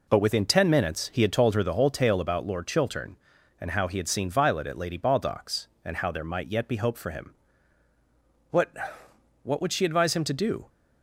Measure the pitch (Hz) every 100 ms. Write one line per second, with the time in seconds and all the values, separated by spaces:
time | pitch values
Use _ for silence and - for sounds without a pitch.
0 | _ 110 107 113 98 185 196 151 85 90
1 | - - 107 - 117 104 90 87 143 -
2 | 123 95 87 87 92 90 87 165 127 -
3 | 57 - _ _ _ _ 87 98 92 95
4 | 87 - 92 110 147 85 73 65 87 85
5 | 123 135 69 - - - - _ 87 82
6 | 90 80 80 90 71 107 120 117 120 120
7 | 92 - - _ _ _ _ _ _ _
8 | _ _ _ _ _ 160 - - - -
9 | - _ _ _ - 160 180 - 180 165
10 | 170 170 156 139 208 - - _ _ _